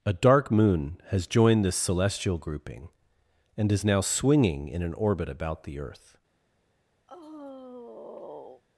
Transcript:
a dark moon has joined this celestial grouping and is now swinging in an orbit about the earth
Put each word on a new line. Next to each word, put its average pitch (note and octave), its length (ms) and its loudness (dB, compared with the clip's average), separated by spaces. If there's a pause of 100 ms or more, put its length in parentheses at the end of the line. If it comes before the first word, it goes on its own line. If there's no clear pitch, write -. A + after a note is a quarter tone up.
a G2+ 100 -2
dark C3 360 4
moon F2+ 500 2 (100)
has F#2+ 180 -2
joined A2+ 360 4
this F#2 120 0
celestial F#2 640 -2
grouping D2 500 -10 (640)
and G#2 160 0
is G2+ 140 0
now G2+ 160 2
swinging G2 680 0
in D2+ 140 -6
an E2+ 140 -4
orbit G2+ 340 -2
about D#2+ 340 -8
the C#2 140 -12
earth - 400 -14 (2500)